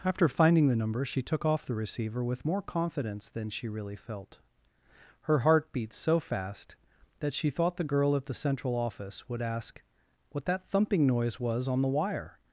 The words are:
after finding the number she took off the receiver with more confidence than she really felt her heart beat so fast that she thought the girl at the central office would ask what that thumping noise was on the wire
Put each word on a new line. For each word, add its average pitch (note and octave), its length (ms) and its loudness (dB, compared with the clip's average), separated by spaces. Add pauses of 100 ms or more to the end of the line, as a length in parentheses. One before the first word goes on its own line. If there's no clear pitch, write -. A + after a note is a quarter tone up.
after F3+ 240 2
finding D#3+ 400 6
the B2+ 80 4
number A2+ 300 -2
she C3 160 -2
took D3+ 240 -4
off D#3 200 0
the B2 100 -4
receiver A2 480 -4
with B2 240 -4
more F#3 160 -2
confidence C#3 680 -4
than A2 200 -6
she - 180 -6
really G#2 300 -6
felt G2+ 420 -12 (840)
her D3+ 160 4
heart D3+ 340 4
beat A2 200 -4
so D#3+ 280 2
fast - 560 -8 (420)
that C#3+ 140 -4
she - 180 0
thought E3+ 240 0
the - 80 -4
girl C#3+ 320 2
at C#3 120 -4
the B2+ 60 -6
central B2 440 -2
office A2 520 -6
would A#2+ 120 -4
ask A2+ 400 -6 (500)
what C#3+ 140 -6
that F#3 240 -4
thumping G3 360 4
noise A#2+ 340 2
was A#2+ 280 0
on C3 140 0
the C3+ 80 2
wire C#3 500 -4 (140)